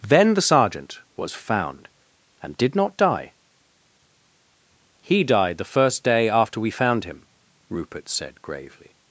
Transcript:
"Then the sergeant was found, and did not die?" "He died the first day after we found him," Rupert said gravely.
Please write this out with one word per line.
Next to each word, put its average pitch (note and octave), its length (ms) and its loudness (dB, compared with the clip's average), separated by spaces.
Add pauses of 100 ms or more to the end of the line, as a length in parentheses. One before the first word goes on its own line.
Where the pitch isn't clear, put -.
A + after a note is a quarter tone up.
"Then E3+ 320 4
the G3 80 0
sergeant G#2 580 0 (160)
was E2+ 180 -8
found, F2 540 -6 (540)
and C#2+ 160 -14
did B2+ 180 0
not G3 220 -2
die?" A#2+ 360 0 (1700)
"He F#3+ 220 2
died G2 340 2
the G2+ 60 -8
first C3+ 400 0
day A2+ 260 2
after A2 300 0
we A2 120 -2
found A#2+ 340 0
him," D2+ 180 -16 (460)
Rupert E2+ 400 -10
said - 320 -10
gravely. C#2 540 -14 (160)